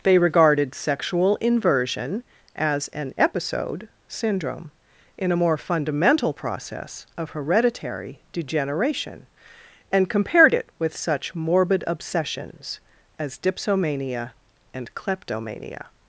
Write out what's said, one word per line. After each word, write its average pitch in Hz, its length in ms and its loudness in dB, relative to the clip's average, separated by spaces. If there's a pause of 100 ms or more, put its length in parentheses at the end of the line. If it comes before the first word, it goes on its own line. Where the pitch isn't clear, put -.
They 190 140 6
regarded 151 580 6
sexual 180 640 0
inversion 175 840 0 (320)
as 147 340 -2
an 143 280 -6
episode - 720 -6 (200)
(syndrome) 160 640 -6 (460)
in 185 140 -2
a 175 60 2
more 170 200 2
fundamental 156 760 0
process - 760 -8 (120)
of 165 140 -6
hereditary 143 920 -2 (100)
degeneration, 151 920 -2 (680)
and 190 160 4
compared 226 460 6
it - 240 -2
with 160 180 -2
such - 400 -4
morbid 175 500 2
obsessions - 960 -6 (380)
as 147 200 -6
dipsomania 139 920 0 (400)
and 127 220 -8
kleptomania. - 960 -6 (180)